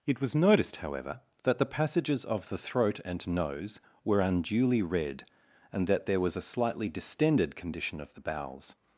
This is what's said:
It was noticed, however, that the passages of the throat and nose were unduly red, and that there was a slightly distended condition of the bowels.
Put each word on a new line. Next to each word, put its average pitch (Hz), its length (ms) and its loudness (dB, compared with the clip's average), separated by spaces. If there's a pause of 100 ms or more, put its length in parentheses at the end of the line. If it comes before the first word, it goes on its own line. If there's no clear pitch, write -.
It 139 140 0
was 135 140 -2
noticed, 175 440 4
however, 69 440 -6 (220)
that 123 140 4
the 135 80 2
passages 151 600 0
of - 240 -2
the 95 80 -4
throat 110 480 0
and 90 220 -4
nose 85 520 -2 (240)
were 104 160 4
unduly 104 600 2
red, 80 420 -2 (480)
and 95 160 0
that 98 200 2
there 95 160 2
was 90 160 0
a 90 40 -4
slightly 110 480 -2
distended 127 680 2
condition 82 460 -6
of 71 120 -12
the - 80 -18
bowels. 71 540 -8 (220)